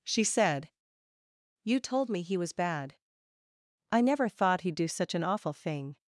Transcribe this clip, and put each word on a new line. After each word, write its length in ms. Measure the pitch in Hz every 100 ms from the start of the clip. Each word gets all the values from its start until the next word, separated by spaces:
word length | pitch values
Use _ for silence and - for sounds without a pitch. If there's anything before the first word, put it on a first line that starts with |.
she 200 | - -
said. 460 | 214 - 196 139 - _ _ _ _ _ _ _ _ _
"You 160 | 214 254
told 300 | - 254 254
me 140 | 190
he 140 | 170 185
was 160 | 175
bad! 420 | - 175 156 135 _ _ _ _ _ _ _ _ _ _
I 100 | 226
never 280 | 247 285 233
thought 320 | - 190 185
he'd 120 | 180
do 140 | 156 165
such 260 | - 180
an 100 | 175
awful 300 | 165 208 160
thing!" 440 | 151 175 147 139 139 _ _